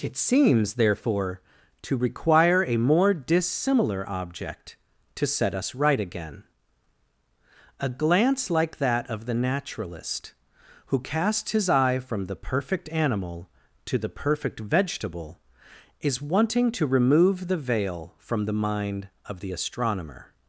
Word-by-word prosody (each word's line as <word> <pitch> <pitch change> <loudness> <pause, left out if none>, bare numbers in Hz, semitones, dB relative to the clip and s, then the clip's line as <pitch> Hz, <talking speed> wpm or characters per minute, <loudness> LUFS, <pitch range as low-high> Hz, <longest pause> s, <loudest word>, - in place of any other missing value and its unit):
It - - -6
seems, 120 - +4
therefore, 100 -4 0 0.4
to 135 - -1
require 165 +8 +4
a 120 -1 0
more 160 - +4
dissimilar 170 - +1
object 90 -3 -8 0.4
to - - 0
set - - 0
us 95 +6 -4
right 145 -1 +3
again. 85 -6 -8 1.4
A 135 - -2
glance 185 - +2
like 160 -1 0
that 125 -3 0
of 110 0 -6
the 120 - -3
naturalist, 120 - -4 0.5
who 135 - 0
casts 200 - -1
his 215 -4 +1
eye 130 -2 +4
from 115 -7 -5
the 95 0 -6
perfect 140 +5 -4
animal 100 - -2 0.4
to - - 0
the - - -5
perfect 145 -4 -3
vegetable, 105 - -2 0.6
is 140 -2 -1
wanting 225 +9 +2
to 165 -10 0
remove 155 +9 +4
the 185 -1 0
veil 100 - -3
from 105 -3 -3
the 105 - -2
mind 105 -2 -3 0.2
of 95 -3 -9
the 95 -1 -7
astronomer. 95 - -4
125 Hz, 130 wpm, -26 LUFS, 100-165 Hz, 1.4 s, seems